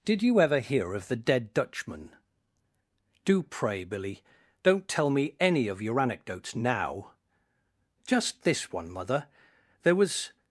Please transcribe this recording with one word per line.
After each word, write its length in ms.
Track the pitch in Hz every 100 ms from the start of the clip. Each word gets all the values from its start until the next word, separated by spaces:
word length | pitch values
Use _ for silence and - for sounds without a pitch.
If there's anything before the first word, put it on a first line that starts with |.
Did 200 | - 208
you 180 | 233 226
ever 180 | 160 143
hear 360 | 113 135 90
of 140 | 98 -
the 60 |
dead 380 | 120 113 131 110
Dutchman?" 600 | - - - - 78 76 - _ _ _ _ _ _ _ _ _ _
"Do 200 | - 190
pray, 400 | - - 113 98
Billy, 400 | 90 101 98 98 _ _ _ _
don't 240 | 185 190 -
tell 240 | - 147
me 240 | 139 143 -
any 280 | 185 165 107
of 120 | 95
your 200 | 107 123
anecdotes 560 | 131 80 - 92 -
now." 580 | - 120 113 76 87 - _ _ _ _ _ _ _ _ _ -
"Just 340 | 254 - -
this 300 | 170 143 -
one, 180 | 87 82
mother. 380 | 90 92 139 - _ _ _ _ _
There 100 | 170
was 380 | 185 196 - - _ _